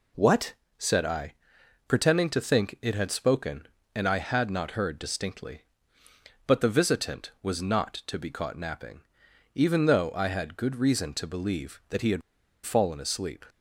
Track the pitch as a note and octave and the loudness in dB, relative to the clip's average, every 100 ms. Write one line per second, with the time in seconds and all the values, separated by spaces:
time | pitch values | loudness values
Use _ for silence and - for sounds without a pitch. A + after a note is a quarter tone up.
0 | _ - G#2+ A#3 - - _ _ - G2 | _ 4 6 6 0 -12 _ _ 0 0
1 | D#2+ D#2+ D2 _ _ _ _ _ _ A#2 | 0 -4 -6 _ _ _ _ _ _ 2
2 | D#3 E3+ E3+ C3 - B2 G2 - A#2 G#2 | 4 4 2 -2 2 2 2 -4 -4 -2
3 | G2 - B2+ C3 - D2 - _ _ A2 | -2 2 2 2 0 -10 -16 _ _ -2
4 | G2 F#2+ F2 B2 A2+ F#2 E2 - F#2+ D2+ | 0 0 0 -2 0 -4 -4 -4 -4 -4
5 | E2 - G2 - - D#2 _ _ _ _ | -8 -6 -6 -6 -14 -14 _ _ _ _
6 | - _ - _ - C3 A#2 A#2 F3 B2+ | -20 _ -20 _ 2 4 6 4 2 0
7 | - C#2 - _ F#2+ F2 F#2 G#2+ - - | -2 -8 -14 _ -4 -2 0 0 0 -8
8 | - F#2 D#2+ - D#2+ D#2 E2 D#2 A#1+ - | -10 -8 -8 -6 -6 -6 -8 -8 -12 -18
9 | _ _ _ _ _ - D#3+ E3 D#3 A#2 | _ _ _ _ _ 0 2 4 4 4
10 | E2+ - F#2+ F#2+ D#2+ - B2+ B2+ C3 B2+ | 2 -2 -2 -2 -6 -4 -4 0 2 2
11 | E2 D2 E2+ F2+ G2 F2 C2+ - _ G2+ | -2 -6 -6 -4 -2 -2 -6 -16 _ -2
12 | A2+ F#2 - _ _ _ - A#2+ F#2+ D2 | 0 0 -4 _ _ _ 0 2 2 -2
13 | - - F2 - - _ | -6 -6 -6 -8 -20 _